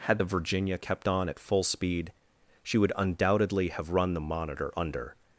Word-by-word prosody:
Had 110 -1 +4
the 100 - +2
"Virginia" 95 +1 -1
kept - - -4
on 95 -1 +2
at - - -8
full 95 -2 +1
speed, 90 -2 -1 0.5
she - - -1
would 100 -2 +5
undoubtedly 95 0 +2
have 80 +1 -7
run 90 0 +3
the 85 - -2
"Monitor" 80 -2 -4
under. - - -4
95 Hz, 180 wpm, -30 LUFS, 85-95 Hz, 0.5 s, would